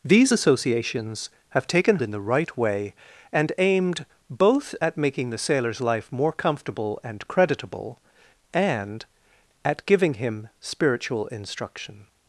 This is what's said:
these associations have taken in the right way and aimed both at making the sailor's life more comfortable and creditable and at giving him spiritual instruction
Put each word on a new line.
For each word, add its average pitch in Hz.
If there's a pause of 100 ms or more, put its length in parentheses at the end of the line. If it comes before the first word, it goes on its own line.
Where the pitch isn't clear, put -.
these 240
associations 117 (200)
have -
taken 185
in 107
the 104
right 127
way 104 (380)
and 151
aimed 185 (240)
both 214
at 160
making 139
the 113
sailor's 120
life 117
more 143
comfortable 117
and 107
creditable 143 (520)
and 113 (580)
at 151
giving 185
him 110 (120)
spiritual 120
instruction 104 (240)